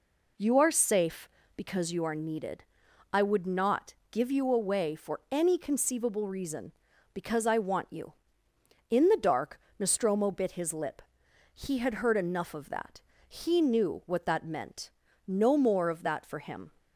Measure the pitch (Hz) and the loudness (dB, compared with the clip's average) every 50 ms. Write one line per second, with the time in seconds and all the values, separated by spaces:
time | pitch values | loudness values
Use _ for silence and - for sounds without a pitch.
0 | _ _ _ _ _ _ _ _ 196 220 247 269 294 330 311 - - - 214 190 | _ _ _ _ _ _ _ _ 0 4 6 6 6 6 4 2 2 4 4 4
1 | 170 165 - - - - _ _ _ _ _ - 185 - 190 185 170 165 170 170 | 4 2 -2 -8 -18 -20 _ _ _ _ _ -12 -10 -4 -2 -2 -2 -2 -2 -2
2 | 165 160 156 156 156 160 156 156 - 90 - - - _ _ _ _ _ _ _ | -2 -2 -4 -4 -6 -6 -6 -6 -6 -8 -10 -12 -16 _ _ _ _ _ _ _
3 | - _ - 202 202 202 208 208 170 190 185 185 190 202 180 - - - - _ | -10 _ 2 2 2 4 2 0 0 -2 -2 0 2 0 0 -2 -4 -14 -20 _
4 | _ _ - 208 247 247 277 277 269 254 254 233 214 190 202 202 175 151 156 - | _ _ -2 -2 0 0 0 0 2 2 0 0 0 0 0 0 0 -2 -4 -6
5 | - - 151 - _ _ 269 294 330 359 359 320 - - 285 247 - - 254 240 | -8 -8 -8 -8 _ _ 0 2 4 4 2 2 0 -2 -2 -2 -2 -2 -2 -2
6 | 220 240 190 214 208 196 190 190 185 160 151 127 92 - _ _ _ _ _ _ | -4 -2 -2 -2 -4 -4 -4 -6 -6 -6 -8 -10 -10 -12 _ _ _ _ _ _
7 | _ _ _ 202 - - 220 233 214 226 220 226 202 185 190 175 - _ - 160 | _ _ _ -12 -6 -2 -2 0 2 2 0 0 0 0 -2 -2 -2 _ -12 -12
8 | - - - _ _ _ _ _ _ _ _ _ _ _ _ _ _ _ 226 247 | -12 -14 -16 _ _ _ _ _ _ _ _ _ _ _ _ _ _ _ 2 4
9 | 311 370 440 330 208 185 135 123 147 - - - _ _ _ _ 202 180 - - | 6 6 4 4 4 2 2 2 0 -4 -10 -20 _ _ _ _ -2 0 0 2
10 | - 214 202 208 202 202 185 - 190 175 - 180 175 160 160 156 151 - - - | 2 2 2 2 0 -2 -2 -2 -4 -4 -4 -6 -6 -6 -4 -6 -6 -6 -8 -12
11 | - _ _ _ _ _ _ _ _ _ _ - - - 277 247 233 262 214 196 | -20 _ _ _ _ _ _ _ _ _ _ -12 -6 -4 -4 -2 -2 -4 -4 0
12 | 214 233 220 208 175 170 180 175 170 - - 151 135 - - - - - _ - | 0 2 2 2 0 0 -2 -4 -6 -6 -10 -14 -10 -8 -8 -8 -8 -10 _ -20
13 | _ _ _ _ _ _ - - - 320 339 349 320 269 226 226 208 160 82 87 | _ _ _ _ _ _ -18 -8 -2 0 2 4 4 4 4 4 2 2 -2 -6
14 | _ - 175 170 - - 165 160 - 160 156 143 101 - - - - - _ _ | _ -4 -4 -2 0 -2 -2 -2 -4 -6 -8 -8 -8 -10 -12 -16 -18 -18 _ _
15 | _ _ _ _ _ - 190 190 214 247 294 302 269 233 202 185 170 170 165 165 | _ _ _ _ _ -4 0 2 4 4 4 4 4 4 4 2 0 0 -2 -2
16 | 170 165 156 - - - - 156 - - 135 87 95 156 _ _ _ _ _ | -4 -4 -4 -4 -6 -12 -12 -12 -10 -12 -12 -14 -14 -18 _ _ _ _ _